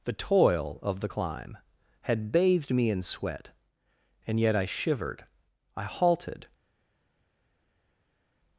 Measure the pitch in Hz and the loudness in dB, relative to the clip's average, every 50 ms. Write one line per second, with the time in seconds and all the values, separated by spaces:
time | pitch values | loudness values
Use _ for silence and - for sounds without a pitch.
0 | _ 123 107 - - - 196 196 156 107 90 80 73 73 71 - - 104 92 95 | _ -6 -6 -6 -2 2 4 6 6 6 6 2 -2 -4 -8 -4 -4 -4 -2 -2
1 | 107 98 - 110 92 82 76 62 58 52 - - _ _ _ _ _ _ _ _ | -4 -4 -2 -2 -2 -2 -4 -8 -10 -12 -14 -16 _ _ _ _ _ _ _ _
2 | _ - 117 110 107 107 117 170 185 185 185 170 143 - 131 127 120 113 104 92 | _ -2 0 0 0 0 2 4 4 4 2 2 2 0 2 2 2 2 2 0
3 | 87 - - - - 90 71 - - - _ _ _ _ _ _ _ _ _ _ | -2 -4 -6 -6 -6 -6 -6 -8 -12 -18 _ _ _ _ _ _ _ _ _ _
4 | _ _ _ _ _ - 110 113 113 113 107 101 95 87 - - - 165 147 113 | _ _ _ _ _ -2 0 2 2 4 2 2 0 -2 -4 -4 -2 -2 -2 -2
5 | 82 69 - - - _ _ _ _ _ _ _ _ _ _ - 104 104 - - | -4 -8 -8 -10 -16 _ _ _ _ _ _ _ _ _ _ -8 -8 -8 -2 0
6 | 180 175 175 170 - - - - - - _ _ _ _ _ _ _ _ _ _ | 2 2 2 0 -4 -10 -10 -12 -16 -20 _ _ _ _ _ _ _ _ _ _
7 | _ _ _ _ _ _ _ _ _ _ _ _ _ _ _ _ _ _ _ _ | _ _ _ _ _ _ _ _ _ _ _ _ _ _ _ _ _ _ _ _
8 | _ _ _ _ _ _ _ _ _ _ _ | _ _ _ _ _ _ _ _ _ _ _